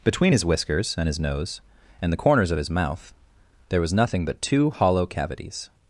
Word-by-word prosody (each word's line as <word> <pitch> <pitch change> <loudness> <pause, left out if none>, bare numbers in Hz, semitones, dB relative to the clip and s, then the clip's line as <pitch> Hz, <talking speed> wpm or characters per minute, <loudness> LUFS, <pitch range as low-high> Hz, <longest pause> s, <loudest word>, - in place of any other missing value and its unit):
Between 185 -2 +4
his 110 -11 +4
whiskers 85 -2 0
and 80 -1 -1
his 80 +1 -3
nose, 70 -1 -4 0.4
and 85 - -1
the 85 - -1
corners 115 - +4
of 80 - 0
his 75 0 -4
mouth, 85 -4 -4 0.6
there 90 - +1
was 85 +2 -1
nothing 100 -6 +1
but - - -6
two 145 +2 +3
hollow 90 -8 +2
cavities. - - -8
90 Hz, 195 wpm, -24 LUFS, 80-115 Hz, 0.6 s, Between